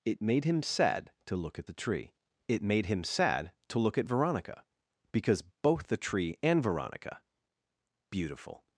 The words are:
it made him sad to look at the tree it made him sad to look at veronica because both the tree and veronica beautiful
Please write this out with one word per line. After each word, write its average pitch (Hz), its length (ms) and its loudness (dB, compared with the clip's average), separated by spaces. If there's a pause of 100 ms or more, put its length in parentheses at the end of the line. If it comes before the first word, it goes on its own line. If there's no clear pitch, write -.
it - 180 -2
made 120 240 2
him 160 180 2
sad - 480 0 (160)
to 101 80 -2
look 85 240 -4
at - 80 -12
the 90 80 -12
tree 82 400 -4 (340)
it 113 160 0
made 104 220 2
him 92 180 0
sad 82 480 0 (160)
to - 120 -2
look 110 180 2
at 117 100 0
veronica 131 560 -2 (480)
because 110 320 2 (180)
both 156 260 2
the 113 100 0
tree 85 440 -2
and 160 220 4
veronica 82 580 -4 (880)
beautiful 78 540 -6 (160)